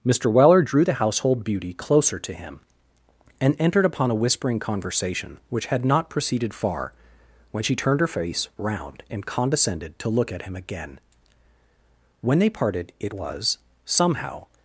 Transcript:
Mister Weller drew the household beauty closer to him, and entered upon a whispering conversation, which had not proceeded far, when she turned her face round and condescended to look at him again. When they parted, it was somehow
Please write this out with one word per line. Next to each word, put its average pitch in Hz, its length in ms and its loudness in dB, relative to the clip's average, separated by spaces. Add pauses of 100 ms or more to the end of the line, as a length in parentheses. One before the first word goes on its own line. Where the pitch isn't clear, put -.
Mister 120 260 2
Weller 151 340 8
drew 139 200 2
the 170 120 2
household 113 480 0
beauty 90 300 -4
closer 147 440 2
to - 160 -10
him, 73 280 -14 (800)
and 139 200 4
entered 170 260 2
upon 139 240 2
a 117 60 2
whispering 117 440 0
conversation, 92 800 -4 (120)
which - 180 -4
had 127 180 -2
not 147 240 2
proceeded 120 460 -2
far, 73 400 -4 (580)
when 107 120 -4
she 131 120 0
turned 135 260 2
her 127 80 0
face - 400 -4 (100)
round 95 520 -6
and 101 160 -8
condescended 101 720 -2
to 113 120 -4
look 117 220 2
at 87 120 -8
him 90 120 -10
again. 82 440 -10 (1200)
When 131 180 2
they 208 120 4
parted, 98 500 -2
it 104 140 -6
was 85 460 -4 (280)
somehow - 640 0 (160)